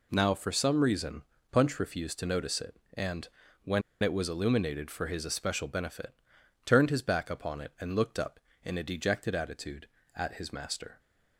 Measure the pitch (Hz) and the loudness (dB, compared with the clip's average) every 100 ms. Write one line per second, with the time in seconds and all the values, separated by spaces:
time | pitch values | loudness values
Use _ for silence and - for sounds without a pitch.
0 | _ 98 101 95 98 - 135 147 139 92 | _ 2 4 2 0 0 2 4 2 2
1 | 78 73 - _ _ - 143 - 92 87 | -2 -8 -16 _ _ 4 4 0 -4 -4
2 | 82 - 90 90 - - - _ _ - | -6 -4 0 0 0 -6 -6 _ _ -6
3 | 95 87 - _ - _ - 101 - _ | -4 -4 -10 _ -20 _ 0 0 0 _
4 | 101 92 87 85 104 123 82 73 73 - | 2 2 0 2 4 4 2 -2 -8 -6
5 | 80 85 80 - 98 - 71 92 87 - | -4 -4 -4 -4 -2 -2 -4 -4 -6 -8
6 | - _ _ - _ _ - 123 147 139 | -12 _ _ -20 _ _ 6 6 8 2
7 | - 87 - 85 82 73 71 - 90 95 | 0 0 -2 -6 -6 -6 -10 -8 -2 0
8 | 113 - 73 _ _ _ - 90 82 87 | 0 0 -6 _ _ _ -6 -6 -4 -2
9 | 98 107 - 85 76 73 73 71 - _ | 0 0 0 -4 -4 -8 -10 -12 -16 _
10 | _ - 82 - 85 - 76 - - - | _ -6 -6 -6 -10 -10 -8 -8 -8 -18
11 | _ _ _ | _ _ _